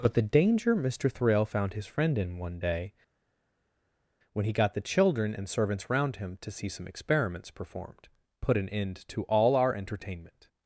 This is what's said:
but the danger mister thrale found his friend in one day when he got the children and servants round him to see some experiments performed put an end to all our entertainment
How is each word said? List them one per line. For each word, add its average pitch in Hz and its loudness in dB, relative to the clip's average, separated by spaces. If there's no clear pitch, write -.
but 120 2
the 117 4
danger 220 4
mister 131 0
thrale 107 4
found 101 -2
his 107 -6
friend 151 0
in 90 -2
one 87 -6
day 87 -2
when 104 0
he 110 0
got 107 2
the 110 -4
children 123 2
and 101 -6
servants 101 -2
round 139 0
him 92 -8
to - -8
see 101 -6
some - -10
experiments 101 -2
performed - -12
put 120 2
an 95 -2
end 98 -4
to - -6
all 110 4
our 127 2
entertainment 95 -10